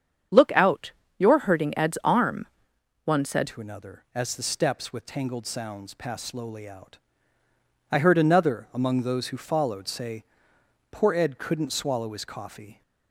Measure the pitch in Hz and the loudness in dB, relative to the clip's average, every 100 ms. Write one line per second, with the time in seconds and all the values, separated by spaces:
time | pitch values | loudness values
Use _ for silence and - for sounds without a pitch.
0 | _ _ _ 196 302 151 185 143 - _ | _ _ _ 6 8 6 4 2 -8 _
1 | _ _ 185 294 208 160 151 - 160 - | _ _ 6 6 4 2 2 0 -2 0
2 | 151 214 170 76 - _ _ _ _ _ | 2 4 2 -4 -14 _ _ _ _ _
3 | - 151 143 143 139 - 104 101 98 95 | -2 -2 0 -4 -4 -8 -12 -12 -14 -20
4 | _ 120 123 - - - 151 123 - 120 | _ -6 -6 -6 -8 0 0 0 -10 -12
5 | - 147 131 123 107 123 113 101 98 - | -10 -6 -6 -6 -8 -10 -10 -10 -14 -12
6 | 127 110 - 123 117 110 104 95 - - | -10 -10 -10 -10 -12 -12 -16 -18 -20 -20
7 | _ _ _ _ _ _ _ _ _ 151 | _ _ _ _ _ _ _ _ _ 2
8 | 175 165 156 175 160 107 - 123 127 127 | 4 6 6 4 4 -4 -8 -4 0 0
9 | 123 127 120 127 - 160 139 98 98 - | -2 -4 -6 -10 -4 -2 -2 -4 -10 -10
10 | 120 110 _ _ _ _ _ _ _ - | -10 -10 _ _ _ _ _ _ _ 0
11 | 214 170 160 131 - 156 151 - 147 123 | 0 2 0 -2 -4 -2 -2 -4 -4 -4
12 | 113 104 - - 101 - 107 - _ _ | -4 -10 -12 -12 -14 -16 -20 -20 _ _
13 | _ | _